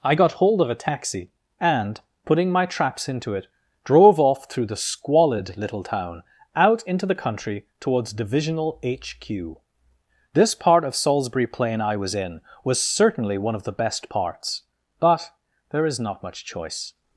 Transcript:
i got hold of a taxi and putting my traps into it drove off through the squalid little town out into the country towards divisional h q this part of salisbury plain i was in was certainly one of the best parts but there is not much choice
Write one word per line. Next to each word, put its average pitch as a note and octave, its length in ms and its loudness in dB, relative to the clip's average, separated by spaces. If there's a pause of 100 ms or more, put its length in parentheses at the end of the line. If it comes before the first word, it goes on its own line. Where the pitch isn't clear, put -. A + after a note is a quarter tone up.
i C#3+ 120 4
got D#3 180 4
hold G3 280 4
of C3+ 80 2
a A#2+ 60 -2
taxi G#2+ 540 -6 (300)
and A#2 420 -2 (240)
putting E3+ 260 2
my F#3 140 0
traps - 420 -4
into A#2+ 280 -6
it F#2+ 100 -6 (380)
drove E3+ 360 8
off C3+ 300 2
through B2 160 -2
the G#2+ 100 -8
squalid C3 840 0
little G2+ 260 -6
town F2 400 -8 (320)
out G#3+ 320 4
into F#3 180 -4
the F#3 100 -2
country G#2 520 -8 (120)
towards B2 340 -2
divisional D3+ 680 -4
h - 380 -8
q E2+ 400 -10 (760)
this G#3 220 4
part E3+ 280 4
of C3+ 120 -6
salisbury C3 520 0
plain A2+ 340 -4
i G#2+ 160 -2
was G2 180 -4
in F2+ 260 -6 (220)
was B2+ 180 0
certainly C3 560 0
one G#2+ 160 -2
of G#2 100 -8
the A2 80 -6
best - 380 -4
parts - 540 -6 (380)
but E3 320 2 (380)
there D#3 140 -2
is C#3 160 -4
not G2+ 240 -6
much - 220 -12
choice - 480 -10 (240)